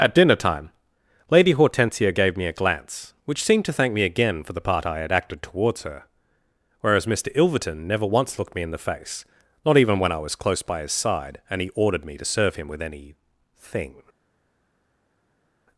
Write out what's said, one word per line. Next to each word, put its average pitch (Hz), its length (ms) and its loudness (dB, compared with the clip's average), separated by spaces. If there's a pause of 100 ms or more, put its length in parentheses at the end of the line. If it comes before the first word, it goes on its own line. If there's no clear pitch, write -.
At 127 160 4
dinner 156 220 8
time 80 320 -2 (600)
Lady 175 240 6
Hortensia 120 640 2
gave 95 220 2
me 92 80 -2
a 82 80 -2
glance - 600 -4 (120)
which 147 180 -6
seemed 220 220 2
to 160 80 -4
thank 127 200 0
me 104 120 2
again 87 400 0
for - 80 -12
the 85 80 -6
part 87 260 -2
I 80 120 -4
had 80 120 -6
acted 87 320 -2
towards 110 400 -4
her; 73 220 -14 (760)
whereas 104 260 2
Mister 110 260 -2
Ilverton 131 480 0
never 104 260 -2
once 110 340 0
looked - 160 -6
me 87 80 -4
in 82 80 -6
the 78 60 -6
face, - 480 -8 (400)
not 151 120 4
even 107 220 4
when 90 140 2
I 80 60 -4
was 76 180 -8
close 95 260 -2
by 82 200 -6
his 73 100 -8
side 76 480 -4 (100)
and 92 100 -4
he 92 100 -4
ordered 95 340 0
me 73 120 -12
to 62 80 -14
serve 101 300 0
him 73 140 -10
with 76 160 -10
any 73 340 -12 (420)
thing. 73 440 -10 (1700)